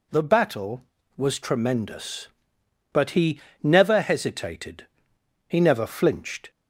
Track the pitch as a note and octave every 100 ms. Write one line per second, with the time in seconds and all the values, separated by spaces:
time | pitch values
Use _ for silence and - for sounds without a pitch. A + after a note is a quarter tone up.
0 | _ D3+ D3+ A3 G#3+ G#2+ G2 B2+ _ _
1 | _ - C3+ - - C3 A#2+ B2 G2+ D#2
2 | - - - _ _ _ _ _ _ -
3 | C#3 F3 E3 D3 - _ D3+ F3 F#3+ G#3+
4 | F3 D3+ - - F#2 E2 F2+ E2+ - _
5 | _ _ _ _ _ E3+ E3+ A#2+ A2 -
6 | E3+ - - - - _